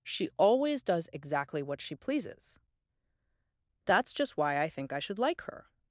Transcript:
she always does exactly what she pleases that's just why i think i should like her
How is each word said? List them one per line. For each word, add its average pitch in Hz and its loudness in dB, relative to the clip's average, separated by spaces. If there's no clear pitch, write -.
she - -4
always 262 4
does 170 0
exactly 143 -2
what 139 -6
she - -8
pleases - -6
that's 202 4
just - -2
why 147 2
i 160 0
think 135 -8
i 143 -4
should 196 -6
like 285 0
her - -12